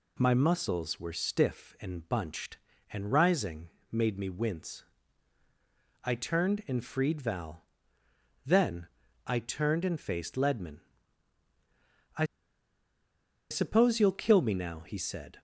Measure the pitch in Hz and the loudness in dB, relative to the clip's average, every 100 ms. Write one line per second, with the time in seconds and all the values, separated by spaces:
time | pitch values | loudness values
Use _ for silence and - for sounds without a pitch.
0 | _ - 127 123 151 175 - 87 80 - | _ 0 2 4 4 2 0 -2 -2 -6
1 | 85 82 - - 127 - - - 95 87 | -6 -6 -4 2 2 2 -20 -12 -8 -8
2 | 80 120 82 - - - _ _ _ 104 | -2 -2 -2 -8 -12 -14 _ _ _ -6
3 | 101 135 175 165 101 78 85 _ _ 113 | 0 4 4 2 -2 -8 -14 _ _ 0
4 | 113 98 95 90 113 82 - - _ _ | 0 0 -6 -2 -4 -4 -10 -16 _ _
5 | _ _ _ _ _ _ _ _ _ _ | _ _ _ _ _ _ _ _ _ _
6 | - 127 - 165 185 208 - 127 117 - | -4 -4 0 0 0 -2 -2 -4 -2 -2
7 | 135 156 123 92 80 82 _ _ _ _ | 0 0 -4 -4 -8 -12 _ _ _ _
8 | _ _ _ _ 127 190 131 85 85 _ | _ _ _ _ 2 2 2 -4 -12 _
9 | _ _ - 123 - - 151 165 180 170 | _ _ -2 -2 -2 -2 0 0 0 -4
10 | - 87 82 127 143 123 85 73 _ _ | -2 -4 -4 -2 0 0 -6 -10 _ _
11 | _ _ _ _ _ _ _ _ _ _ | _ _ _ _ _ _ _ _ _ _
12 | _ - 156 _ _ _ _ _ _ _ | _ -4 -4 _ _ _ _ _ _ _
13 | _ _ _ _ _ - 165 220 240 226 | _ _ _ _ _ -6 2 6 6 6
14 | 202 - - 202 120 92 87 80 82 101 | 2 2 6 6 6 0 -2 -8 -8 -8
15 | - 82 71 - | -6 -8 -12 -16